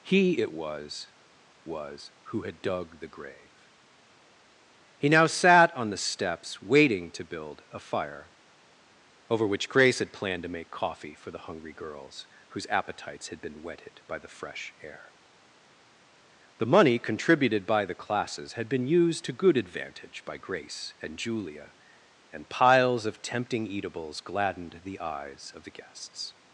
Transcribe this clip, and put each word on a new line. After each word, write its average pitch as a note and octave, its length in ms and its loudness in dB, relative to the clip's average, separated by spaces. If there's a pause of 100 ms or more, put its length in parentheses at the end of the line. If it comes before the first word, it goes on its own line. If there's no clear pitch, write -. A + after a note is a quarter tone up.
He F#3 380 4
it G#2+ 120 0
was D2+ 580 -8 (540)
was D2 480 -10 (140)
who G#2+ 160 -6
had F#2+ 200 -10
dug F2+ 400 -4
the D#2+ 60 -12
"grave." - 640 -18 (1300)
He D3 120 0
now D#3+ 180 8
sat F3 500 8
on A2+ 140 -2
the F#2+ 60 -4
steps - 640 -6
waiting G2+ 520 4
to - 120 -12
build D#2 480 -12
a A2 60 -12
fire, D2+ 540 -6 (960)
over A2+ 160 2
which G2+ 240 -2
Grace C3 300 6
had G2 120 -2
planned F#2 300 -4
to F2 80 -8
make E2+ 220 -10
coffee D#2 420 -6
for - 160 -16
the E2+ 160 -14
hungry D#2+ 280 -12
girls C#2+ 540 -14 (220)
whose G2 160 -8
appetites F2 600 -6
had D#2 120 -12
been D2+ 220 -12
whetted D#2+ 460 -14
by D#2+ 100 -8
the D2 100 -14
fresh - 540 -12
air. - 320 -16 (1400)
The A2 80 -2
money C#3 320 8
contributed A2+ 720 2
by G#2+ 180 2
the F2 100 -8
classes E2 580 -4
had A#2 140 -6
been B2 200 0
used E3+ 380 4
to C#3 80 -6
good E3 240 4
advantage D#2 680 -8
by D2+ 120 -10
Grace - 600 -10
and D#2 200 -12
Julia, E2 560 -8 (560)
and D2+ 200 -14
piles B2+ 560 6
of - 160 -6
tempting A#2+ 440 -4
eatables F2 560 -8
gladdened F2+ 600 -4
the F#2+ 160 -10
eyes C#2+ 540 -8
of E2 100 -18
the - 80 -16
guests. - 640 -16 (180)